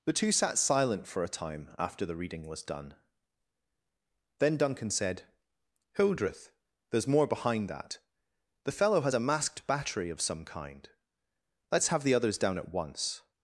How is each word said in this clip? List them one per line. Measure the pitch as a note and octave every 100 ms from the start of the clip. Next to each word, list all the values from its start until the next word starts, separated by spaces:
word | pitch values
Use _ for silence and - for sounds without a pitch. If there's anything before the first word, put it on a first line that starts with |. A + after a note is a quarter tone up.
The | -
two | D#3+ A3
sat | - G3 -
silent | - C#3 C3+ G2
for | - F#2+
a | E2+
time | - D#2+ D2+ D2+ -
after | F2 -
the | F2
reading | E2 F2 E2 D#2
was | D#2
done. | - D2 C#2+ - _ _ _ _ _ _ _ _ _ _ _ _ _ _
Then | D3 D3+
Duncan | C#3+ B2+ A2
said: | - G2 F#2 - _ _ _ _ _ _
"Hildreth, | - G3+ F3+ G2+ - - _ _ _ _
there's | A#2 C3
more | C#3+ C#3+
behind | A2 A#2+ A2+ G2
that; | D2 - - _ _ _ _ _ _
the | -
fellow | - G3+ F#3+
has | C#3
a | B2+
masked | B2 D#3 D3 - -
battery | C#3 - - F2
of | D#2+
some | - E2 D#2+
kind. | E2 C#2+ C#2 - _ _ _ _ _ _ _ _
Let's | E3+ -
have | D#3+
the | C#3
others | B2 A#2 G2+
down | G2+ F2+
at | -
once." | F2+ D#2+ - - - _ _